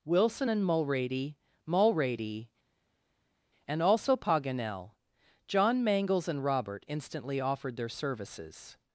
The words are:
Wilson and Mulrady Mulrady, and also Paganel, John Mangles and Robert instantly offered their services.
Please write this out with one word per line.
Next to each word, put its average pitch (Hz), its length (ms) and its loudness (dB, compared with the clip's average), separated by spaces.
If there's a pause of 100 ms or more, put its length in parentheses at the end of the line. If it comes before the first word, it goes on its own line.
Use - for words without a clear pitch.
Wilson 214 460 2
and 214 160 0
Mulrady 139 720 0 (320)
Mulrady, 127 800 0 (1200)
and 156 140 -4
also 220 360 4
Paganel, 127 800 -2 (500)
John 226 360 2
Mangles 196 460 2
and 143 160 -2
Robert 117 440 -2
instantly 139 520 -4
offered 131 360 -2
their 117 120 -4
services. 104 880 -8 (180)